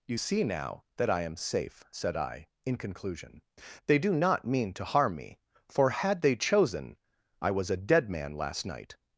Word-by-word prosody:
"You 120 - -3
see 200 - +1
now 70 -4 -5
that - - +1
I 85 - +2
am 80 -1 -6
safe," 85 - -4
said - - -3
I, 65 +7 -5 0.2
in 130 -1 -1
conclusion. 95 -5 -9 0.5
"They 145 -1 +7
do 200 +4 +2
not 180 -5 +3
mean 120 -6 0
to - - -7
harm - - +3
me; - - -14 0.3
for, 135 -1 +4
had 195 +6 0
they 140 -5 +5
chosen, 155 - +2 0.4
I - - +2
was 95 -2 -1
a 95 - -1
dead 165 +1 +5
man 75 -4 -6
last 70 -2 -4
night." - - -10
110 Hz, 190 wpm, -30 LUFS, -, 0.5 s, They